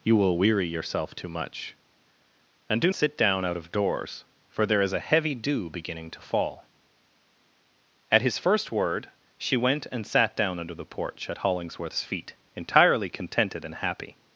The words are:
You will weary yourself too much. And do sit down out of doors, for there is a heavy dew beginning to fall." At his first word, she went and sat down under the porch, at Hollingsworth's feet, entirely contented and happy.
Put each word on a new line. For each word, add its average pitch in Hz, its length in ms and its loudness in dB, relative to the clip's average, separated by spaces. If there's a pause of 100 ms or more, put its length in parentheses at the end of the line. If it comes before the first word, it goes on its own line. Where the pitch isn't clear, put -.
You 113 120 6
will 95 220 4
weary 98 300 4
yourself 82 460 -4
too - 160 -10
much. - 460 -8 (920)
And 110 120 2
do 170 120 4
sit - 240 0
down 95 260 2
out 87 120 0
of 85 160 -8
doors, 90 520 -2 (240)
for 110 180 0
there 101 160 4
is 95 100 2
a 92 80 0
heavy 156 340 2
dew 113 360 -2
beginning 82 420 -8
to - 80 -16
fall." 85 460 -4 (1400)
At 110 120 6
his 120 160 0
first 208 320 0
word, 98 380 0 (300)
she - 180 -2
went 127 340 0
and 113 160 -6
sat 117 300 2
down 92 240 0
under 85 140 -6
the 82 100 -8
porch, - 440 -6
at 87 100 -6
Hollingsworth's 87 680 -2
feet, - 300 -10 (200)
entirely 135 540 4
contented 90 560 -2
and 78 120 -10
happy. 87 400 -6 (200)